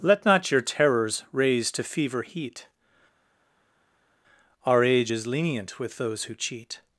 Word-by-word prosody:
"Let 205 +3 +4
not 190 -2 +5
your 135 -2 +4
terrors 115 -4 +1
raise 130 -4 +1
to - - -3
fever 130 -7 -3
heat, 145 -5 -11 2.0
Our 125 -1 +6
age 125 -2 +3
is 115 +1 -4
lenient 135 - -3
with - - -8
those 110 -4 -4
who 115 - -11
cheat. 120 0 -7
125 Hz, 140 wpm, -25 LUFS, 115-150 Hz, 2.0 s, Our